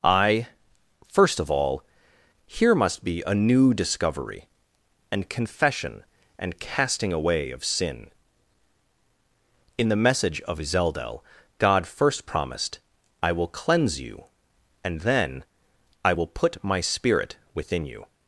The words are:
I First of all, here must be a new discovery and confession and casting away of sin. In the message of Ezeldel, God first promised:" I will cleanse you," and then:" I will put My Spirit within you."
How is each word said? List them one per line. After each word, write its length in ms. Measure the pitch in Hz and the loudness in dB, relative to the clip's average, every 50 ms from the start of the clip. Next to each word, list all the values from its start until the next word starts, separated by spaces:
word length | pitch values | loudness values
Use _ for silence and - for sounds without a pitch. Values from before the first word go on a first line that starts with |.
| - | 4
I 440 | 87 92 95 101 104 107 113 120 - _ _ _ _ _ _ _ _ _ _ - | 4 4 4 4 4 2 0 -2 -6 _ _ _ _ _ _ _ _ _ _ -20
First 340 | _ - 196 196 - - - | _ 4 4 4 4 4 -4
of 120 | 82 71 | -2 0
all, 320 | 73 71 71 67 67 73 _ _ _ _ _ _ _ _ _ _ _ _ _ | 0 0 2 0 -2 -4 _ _ _ _ _ _ _ _ _ _ _ _ _
here 280 | _ - - 226 240 220 | _ -2 2 4 4 6
must 300 | 156 104 87 - - - | 4 4 2 0 -2 -4
be 180 | 90 85 85 - | -4 -4 -4 -2
a 80 | - 101 | 0 0
new 380 | 101 104 117 123 131 135 131 117 | 2 4 4 6 6 6 6 6
discovery 720 | 101 90 - - - - 80 71 73 64 53 50 50 - _ _ _ _ _ _ _ _ _ _ _ _ _ | 2 0 -2 -2 0 0 -2 -2 -2 -8 -8 -10 -14 -18 _ _ _ _ _ _ _ _ _ _ _ _ _
and 180 | - 101 92 _ | -4 -4 -4 _
confession 760 | - 120 117 - - - 156 143 127 - - 69 55 50 - _ _ _ _ _ _ - | -4 -4 -4 -6 0 0 0 0 0 -2 -8 -8 -10 -12 -20 _ _ _ _ _ _ -8
and 200 | 92 92 85 _ | -8 -8 -8 _
casting 520 | - - - - 135 127 - - 113 98 | -10 -6 -2 -2 0 -2 -2 -2 -2 -2
away 400 | 87 80 78 85 85 78 71 64 | -2 0 2 2 0 0 -2 -6
of 140 | 64 62 - | -8 -8 -6
sin. 420 | - - - 92 80 65 58 52 - _ _ _ _ _ _ _ _ _ _ _ _ _ _ _ _ _ _ _ _ _ _ _ _ _ _ _ _ _ _ _ _ _ | -6 -2 -2 -2 -4 -4 -10 -16 -20 _ _ _ _ _ _ _ _ _ _ _ _ _ _ _ _ _ _ _ _ _ _ _ _ _ _ _ _ _ _ _ _ _
In 120 | - 117 110 | -2 0 2
the 60 | 107 | 2
message 460 | 104 113 123 131 - - 90 78 - | 4 4 2 2 2 0 -2 -2 -4
of 180 | - - 85 80 | -8 -6 -6 -6
Ezeldel, 640 | 76 73 92 90 87 82 76 - 60 58 58 - _ - - - _ _ _ | -4 -2 0 2 2 2 -2 -4 -8 -10 -10 -12 _ -20 -20 -20 _ _ _
God 280 | _ 110 98 98 95 87 | _ 4 4 4 4 0
first 400 | - - - 143 147 - - - | -2 -2 2 2 2 2 -2 -10
promised:" 540 | - - 78 71 64 60 - - - - - _ _ _ _ _ _ _ _ | -4 -4 -4 -4 -4 -6 -8 -8 -8 -8 -14 _ _ _ _ _ _ _ _
I 100 | - 87 | 0 0
will 160 | 87 85 85 | 2 0 -2
cleanse 520 | - - - - - 165 170 156 107 76 67 | -4 -4 -6 0 2 2 2 2 0 -2 -4
you," 260 | 64 58 50 - - _ _ _ _ _ _ _ _ _ _ _ - | -10 -12 -14 -16 -20 _ _ _ _ _ _ _ _ _ _ _ -6
and 180 | 92 85 78 | -6 -6 -2
then:" 420 | 85 113 135 127 92 67 65 65 - _ _ _ _ _ _ _ _ _ _ _ - | 0 0 2 2 0 -2 -4 -12 -14 _ _ _ _ _ _ _ _ _ _ _ -4
I 100 | 92 | -2
will 160 | 87 85 82 | -2 -2 -2
put 360 | - _ - - 170 - - - | -6 _ -2 -2 -2 -2 -4 -4
My 160 | 98 95 90 | -4 -2 -2
Spirit 580 | 85 - - - - 123 107 76 50 - - _ _ _ _ | -2 -4 -6 -4 -2 0 0 0 -2 -6 -12 _ _ _ _
within 340 | - 76 - 90 87 78 | -10 -6 -4 -4 -4 -4
you." 180 | 67 58 52 50 _ _ _ _ | -6 -10 -16 -18 _ _ _ _